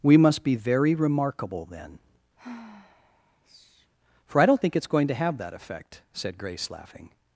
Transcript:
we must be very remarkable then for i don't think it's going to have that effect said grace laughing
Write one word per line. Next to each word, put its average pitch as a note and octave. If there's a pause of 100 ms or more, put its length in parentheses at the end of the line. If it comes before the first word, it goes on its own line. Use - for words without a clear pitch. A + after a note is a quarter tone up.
we D3
must D#3
be C3+
very B2+
remarkable C#3
then E2+ (2250)
for C#3+
i D#3+
don't C4
think F3
it's D#3+
going D3
to C3
have D3+
that F2
effect - (100)
said F#2
grace F2+
laughing E2 (260)